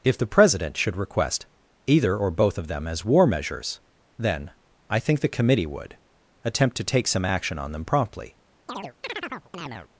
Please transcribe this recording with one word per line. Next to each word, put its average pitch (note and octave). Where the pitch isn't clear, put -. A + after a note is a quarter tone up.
If B2+
the A#2+
President G2
should F2+
request F2+
either B2
or G2+
both G2+
of E2
them D#2
as E2
war D#3
measures, -
then F2
I G#2
think D3+
the -
Committee A#2
would -
attempt B2+
to -
take B2+
some -
action F#2
on C#2+
them D#2+
promptly. -